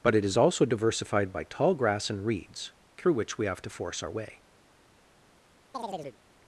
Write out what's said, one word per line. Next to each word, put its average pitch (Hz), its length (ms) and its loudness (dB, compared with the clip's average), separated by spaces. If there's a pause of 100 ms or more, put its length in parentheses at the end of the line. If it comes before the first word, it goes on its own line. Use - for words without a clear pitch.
But 117 120 4
it 104 100 4
is 101 120 2
also 156 280 6
diversified 110 640 0
by 82 120 -6
tall 170 320 0
grass 107 340 0
and 101 160 -4
reeds, - 460 -6 (260)
through 180 180 2
which 104 220 -2
we 107 100 -2
have 92 160 -4
to 110 60 -10
force - 340 -8
our 85 100 -8
way." 107 320 -10 (2000)